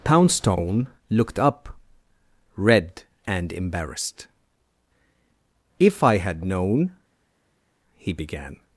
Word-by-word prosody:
Poundstone 125 - +3 0.2
looked 110 +1 +1
up, 145 +1 +1 0.9
red 100 -4 +3 0.2
and 90 -4 -4
embarrassed. 90 -3 -6 1.5
"If 200 +2 +5
I 110 - +6
had 90 -3 -5
known" 100 - -1 1.0
he - - -6
began. - - -11
105 Hz, 80 wpm, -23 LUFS, 90-145 Hz, 1.5 s, I